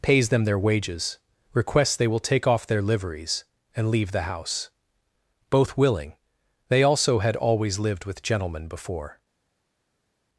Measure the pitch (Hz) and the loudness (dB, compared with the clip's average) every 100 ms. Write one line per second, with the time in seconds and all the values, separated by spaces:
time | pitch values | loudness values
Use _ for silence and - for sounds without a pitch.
0 | - 139 110 120 107 101 107 107 98 85 | 6 4 4 2 2 2 2 0 -2 -6
1 | - - _ _ _ 123 - 147 135 - | -8 -10 _ _ _ -4 2 2 2 0
2 | 117 113 - 131 131 117 - 107 101 110 | 0 0 0 0 2 0 0 -2 0 -2
3 | 92 78 78 - _ _ _ - 110 113 | -2 -10 -8 -8 _ _ _ -4 0 0
4 | 98 95 87 87 - - - _ _ _ | 0 -4 -4 -8 -8 -8 -10 _ _ _
5 | _ _ _ _ _ 135 135 - 135 92 | _ _ _ _ _ 2 2 2 2 0
6 | 73 - _ _ _ _ _ 127 139 147 | -6 -16 _ _ _ _ _ 4 4 4
7 | - 117 110 107 117 113 107 98 107 98 | 2 2 0 0 0 0 0 -2 -4 -4
8 | 98 90 - 110 92 80 80 85 - 85 | -8 -10 -4 -2 -2 -8 -10 -12 -10 -10
9 | 73 - _ _ _ _ _ _ _ _ | -10 -16 _ _ _ _ _ _ _ _
10 | _ _ _ | _ _ _